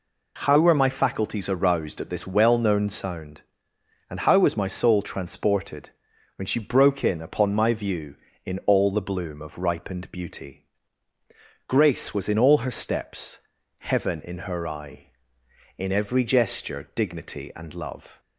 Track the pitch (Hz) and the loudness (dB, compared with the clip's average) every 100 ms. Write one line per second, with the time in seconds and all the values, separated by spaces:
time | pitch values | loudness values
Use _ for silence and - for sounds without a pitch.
0 | _ _ _ - - 147 170 151 131 - | _ _ _ -6 2 4 4 4 0 0
1 | 127 - 107 104 98 90 92 87 78 - | -2 0 -4 -2 -4 0 2 0 -4 -8
2 | 87 90 - 95 113 120 113 104 101 - | -6 -6 -2 2 4 4 2 2 0 -2
3 | 95 87 76 76 _ _ _ _ _ _ | -4 -8 -12 -16 _ _ _ _ _ _
4 | _ 95 - 190 170 - 95 - 120 107 | _ -2 2 4 4 2 0 2 2 2
5 | - 98 90 - 104 101 - 76 - _ | 0 -6 -4 -2 0 0 -2 -14 -16 _
6 | _ _ _ - 98 117 101 131 139 139 | _ _ _ -8 -4 -4 0 4 4 4
7 | 113 82 82 - 101 104 113 110 101 87 | -2 -2 -6 0 2 4 2 0 -2 -4
8 | 76 - _ _ - 92 - 98 101 101 | -6 -14 _ _ -6 -2 4 4 4 0
9 | 95 92 85 73 76 - 90 87 - 92 | -2 -4 -4 -8 -12 -2 -2 -2 -6 -8
10 | 87 90 87 - 71 69 _ _ _ _ | -8 -8 -8 -8 -12 -16 _ _ _ _
11 | _ _ _ _ - _ - 131 151 120 | _ _ _ _ -20 _ 0 4 6 4
12 | - 101 104 104 127 147 123 - - 87 | 0 0 0 4 6 4 2 0 0 -2
13 | - - - - _ _ _ _ - 127 | -4 -6 -6 -6 _ _ _ _ -2 -2
14 | 101 82 87 87 95 90 82 76 73 73 | 0 -4 -8 -10 -6 -6 -6 -8 -10 -16
15 | _ _ _ _ _ _ _ - 92 98 | _ _ _ _ _ _ _ -8 -2 -2
16 | 104 127 120 123 117 - - 71 71 - | 0 0 2 2 2 -2 -4 -10 -6 -2
17 | 101 85 - 71 71 - 82 85 76 69 | -2 -2 -8 -10 -10 -12 -10 -8 -8 -10
18 | - - _ | -16 -20 _